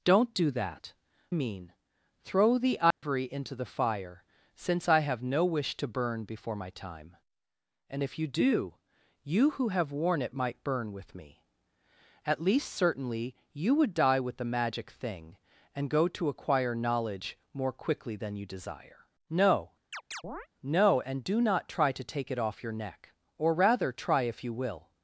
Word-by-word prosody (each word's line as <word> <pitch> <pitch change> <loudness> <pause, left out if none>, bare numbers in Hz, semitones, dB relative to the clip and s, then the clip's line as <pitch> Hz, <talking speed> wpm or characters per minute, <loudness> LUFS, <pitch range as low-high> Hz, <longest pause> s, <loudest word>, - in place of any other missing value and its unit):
"Don't 220 +6 +6
do 170 -7 +3
that, 100 - -5 0.4
Mean 105 - -3 0.5
throw 220 +6 +5
the 255 0 +2
ivory 140 -6 +3
into 140 -1 -6
the 125 -1 -7
fire, 95 -5 -2 0.3
since 175 -1 -1
I 160 -1 +9
have 130 -6 -2
no 145 +7 +2
wish 155 -6 -1
to 145 - -3
burn 115 -2 -3
before 110 +1 -7
my 95 -2 -7
time, 85 -3 -13 0.7
and 140 +1 -3
if 135 +3 -5
you 160 - 0
do, 140 - +2 0.5
you 215 - +4
who 255 -5 -1
have 170 -7 0
worn 165 0 +1
it 125 - -4
might 125 -2 -3
burn 125 -6 -2
with 100 -1 -13
me. 75 -6 -17 0.8
At 165 - 0
least 235 +11 +3
certainly 130 - -1 0.2
you 185 - +2
would 300 - +3
die 135 -5 +5
with 125 -1 -4
the 120 -1 -4
magic 120 -2 -2
thing 90 -7 -9 0.4
and 140 -1 -3
go 155 +4 +4
to 170 -2 -3
acquire 130 -4 +1
knowledge 115 -5 -2 0.2
more 130 -1 -1
quickly 130 -5 -4
than 105 0 -6
you 100 0 -7
desire. 95 -1 -12 0.2
No, 175 - +4 0.9
no, 170 +1 +5
and 135 0 -5
do 220 - +1
not 200 -6 +2
try 150 -6 +3
to 130 0 -9
take 140 -3 -6
it 125 - -2
off 110 -1 -2
your 115 -1 -5
neck, 105 -5 -9 0.3
or 165 +2 +3
rather 190 - +4
try 125 +2 +1
if 120 0 -4
you 120 -2 -5
will." 115 -10 -5
130 Hz, 170 wpm, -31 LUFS, 115-165 Hz, 0.9 s, I